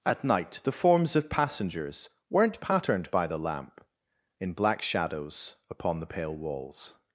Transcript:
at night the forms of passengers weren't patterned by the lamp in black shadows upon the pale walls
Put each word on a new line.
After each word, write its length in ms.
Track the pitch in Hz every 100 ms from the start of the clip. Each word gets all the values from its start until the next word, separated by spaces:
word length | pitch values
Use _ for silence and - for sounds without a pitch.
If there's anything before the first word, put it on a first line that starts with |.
at 200 | - 110
night 380 | 139 98 87 -
the 80 | -
forms 440 | - 180 170 160
of 160 | 156 147
passengers 760 | - 143 - 95 82 73 - - _ _
weren't 320 | 180 220 -
patterned 500 | - 190 - 98 82
by 160 | 92 82
the 120 | 80
lamp 460 | 80 73 67 - _ _ _ _ _ _
in 120 | 95
black 280 | 87 104 107
shadows 760 | - 101 82 78 73 - - - _
upon 260 | - 90 82
the 80 |
pale 320 | 80 - 80 78
walls 600 | 78 69 65 - - _ _